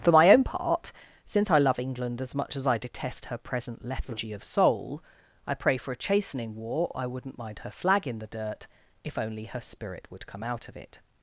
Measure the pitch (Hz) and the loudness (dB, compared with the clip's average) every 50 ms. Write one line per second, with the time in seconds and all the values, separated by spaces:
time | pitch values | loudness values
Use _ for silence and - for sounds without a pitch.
0 | - 170 160 156 165 180 214 269 247 - - - - 156 160 - - - - - | 6 8 8 10 10 10 10 8 8 2 -2 -2 0 0 0 0 -2 -8 -10 -10
1 | - - - _ _ - - 208 208 - 175 147 143 135 127 - 127 131 127 123 | -20 -20 -20 _ _ 0 2 2 4 6 6 6 6 6 4 2 -2 -4 -4 -4
2 | 123 123 120 120 131 127 - 139 - - - 139 131 135 120 110 - 123 - - | -4 -4 -4 -4 -6 -4 -4 -4 -4 -4 -4 -2 2 2 0 0 -2 -6 -6 -6
3 | - 143 - - - - 127 113 _ - - 123 - - 117 - - 123 131 - | -6 -4 -6 -6 -8 -6 -8 -8 _ -4 -4 -4 -4 -6 -10 -8 -8 -4 -4 -4
4 | - - 117 107 - 110 104 101 - - - 202 190 151 117 101 101 113 143 156 | -4 -4 -6 -6 -6 -8 -8 -6 -6 -2 2 4 4 4 4 2 -4 -8 -8 -10
5 | - - _ _ _ _ _ _ _ - 139 - - 156 131 123 - - 127 - | -10 -20 _ _ _ _ _ _ _ -6 -6 0 2 2 2 2 -2 -6 -6 -6
6 | - - 202 208 202 - - 127 117 113 107 110 113 113 127 156 175 - - 131 | -2 2 2 2 2 0 -4 -4 -6 -6 -8 -8 -6 -4 -2 -2 -2 -2 -2 -4
7 | 127 123 123 127 - 135 - - 117 110 107 - - 107 - - - 185 196 202 | -4 -4 -6 -6 -8 -10 -10 -8 -10 -8 -10 -10 -10 -12 -10 -2 2 2 2 2
8 | 180 135 117 110 110 - - 110 110 107 107 _ - - _ _ _ _ _ _ | 0 -2 -6 -6 -8 -8 -6 -6 -4 -4 -6 _ -12 -18 _ _ _ _ _ _
9 | - - - 135 113 110 110 110 110 107 - 120 - - - _ 117 95 92 - | -12 -6 -4 -4 -4 -4 -4 -8 -8 -8 -8 -8 -6 -6 -8 _ -8 -8 -8 -10
10 | - - 95 95 - - - 101 107 120 123 120 - - 110 - - _ - - | -12 -14 -14 -14 -12 -12 -10 -8 -4 -4 -4 -6 -8 -12 -12 -14 -16 _ -18 -20
11 | _ _ _ _ | _ _ _ _